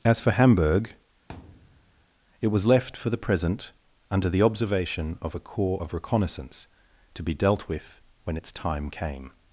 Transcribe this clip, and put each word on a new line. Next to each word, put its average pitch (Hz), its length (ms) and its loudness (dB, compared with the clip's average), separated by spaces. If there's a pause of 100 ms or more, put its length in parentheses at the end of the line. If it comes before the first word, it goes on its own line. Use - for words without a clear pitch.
As 113 160 4
for - 120 2
Hamburg, 104 640 4 (1500)
it 117 60 0
was 104 180 2
left 127 320 2
for - 140 -4
the 117 60 -2
present 87 560 -2 (360)
under 98 180 0
the 90 140 2
observation 98 800 0
of - 140 -6
a 85 40 -8
corps 95 440 -4
of 82 120 -8
reconnaissance 87 760 -4 (460)
to 82 100 -10
be 80 100 -2
dealt 101 320 2
with - 340 -10 (220)
when 80 140 -4
its - 180 -8
time 73 380 -4
came. 67 440 -10 (180)